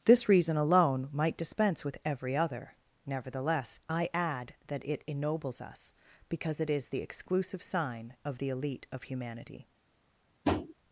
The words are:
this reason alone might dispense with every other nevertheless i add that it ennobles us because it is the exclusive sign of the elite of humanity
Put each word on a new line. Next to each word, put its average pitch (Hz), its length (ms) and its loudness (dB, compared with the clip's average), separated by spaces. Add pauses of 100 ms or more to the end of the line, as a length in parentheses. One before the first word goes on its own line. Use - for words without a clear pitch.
this 240 220 8
reason 165 300 6
alone 147 540 4
might 151 260 0
dispense 185 480 0
with 143 180 -4
every 131 320 -2
other 139 380 -2 (320)
nevertheless 135 840 -2
i 165 280 -2
add 147 400 -2 (100)
that 143 180 -6
it 147 220 -4
ennobles 147 560 -4
us - 320 -10 (340)
because 160 320 -4
it 151 120 0
is 147 180 0
the 123 140 -4
exclusive - 580 -2
sign 123 540 -4 (100)
of 131 140 -4
the 135 100 -2
elite 131 420 -4
of 131 120 -10
humanity 117 640 -10 (1200)